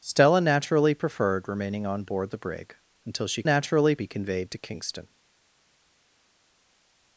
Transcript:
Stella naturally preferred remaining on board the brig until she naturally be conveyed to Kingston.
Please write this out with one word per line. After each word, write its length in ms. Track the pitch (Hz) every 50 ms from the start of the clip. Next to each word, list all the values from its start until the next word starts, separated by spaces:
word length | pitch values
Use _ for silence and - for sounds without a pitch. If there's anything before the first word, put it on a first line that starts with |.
| -
Stella 380 | - - - 139 147 170 185
naturally 540 | 175 156 143 143 - - 165 151 147 151 147
preferred 520 | - - 156 - - 110 98 95 95 90
remaining 380 | - 101 101 101 101 101 104 104
on 180 | 98 98 101 98
board 280 | - 104 95 95 98
the 60 | -
brig 380 | 107 - 92 82 82 - - - _ _ _ _ _ _
until 220 | 117 110 - 113
she 160 | 98 - -
naturally 540 | 104 156 143 143 139 - 165 156 147 151 147
be 100 | - 104
conveyed 440 | - - 107 98 98 92 92 92 -
to 80 | - 107
Kingston. 500 | - - - 80 - - - - 87 _ _ _ _ _ _ _ _ _ _ _ _ _ _ _ _ _ _ _ _ _ _ _ _ _ _ _ _ _ _ _ _ _ _ _ _ _ _ _ _ _ _